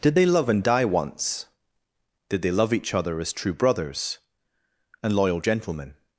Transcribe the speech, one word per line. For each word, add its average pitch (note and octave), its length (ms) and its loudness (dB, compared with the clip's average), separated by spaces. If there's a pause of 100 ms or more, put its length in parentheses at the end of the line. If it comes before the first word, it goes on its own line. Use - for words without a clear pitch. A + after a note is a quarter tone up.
Did D3+ 160 4
they F3+ 100 6
love E3+ 220 2
and G#2 160 2
die B2 220 2
once? - 600 -4 (800)
Did F#2+ 120 -2
they F#2 100 0
love A2 200 2
each A2 220 -2
other E2+ 260 -2
as E2 140 -6
true - 180 -4
brothers, E2 680 -2 (840)
and G#2+ 100 0
loyal F#2 280 2
gentlemen? D#2+ 540 -4 (220)